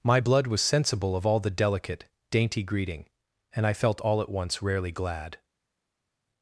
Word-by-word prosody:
My 120 +1 +6
blood 130 +2 +4
was 105 -4 +1
sensible 100 -11 +2
of 95 - -3
all 110 +1 +4
the 105 0 -2
delicate, 100 0 -1 0.3
dainty 115 -1 +1
greeting, 95 -5 -5 0.5
and 110 -1 0
I 105 - +3
felt 110 -1 0
all 105 -1 +1
at - - -6
once 95 -2 -3
rarely 95 -3 -2
glad. 85 -2 -7
105 Hz, 170 wpm, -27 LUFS, 95-110 Hz, 0.5 s, My